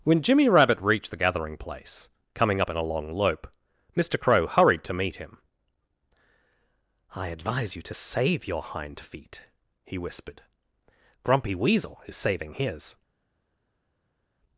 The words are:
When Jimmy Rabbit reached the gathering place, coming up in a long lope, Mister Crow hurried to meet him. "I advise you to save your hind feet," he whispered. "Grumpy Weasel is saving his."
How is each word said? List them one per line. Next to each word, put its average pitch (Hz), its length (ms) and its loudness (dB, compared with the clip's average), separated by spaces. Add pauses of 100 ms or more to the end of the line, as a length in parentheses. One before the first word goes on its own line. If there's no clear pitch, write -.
When 160 200 4
Jimmy 269 260 6
Rabbit 139 320 6
reached 101 300 0
the 87 80 -8
gathering 82 400 0
place, - 500 -12 (260)
coming 101 280 2
up 92 100 0
in 80 60 -6
a 82 80 -2
long 80 280 -4
lope, 90 360 0 (480)
Mister - 200 -2
Crow 101 300 4
hurried 110 380 4
to 95 100 -6
meet 92 220 -4
him. - 240 -16 (1800)
"I 95 140 -6
advise 104 460 -6
you 85 60 -10
to - 140 -10
save 139 520 -2
your 82 160 -4
hind 73 380 -10
feet," - 460 -16 (400)
he 95 120 -8
whispered. - 440 -10 (840)
"Grumpy 123 300 2
Weasel 127 520 0
is - 100 -8
saving 80 400 -2
his." 85 400 -6 (1600)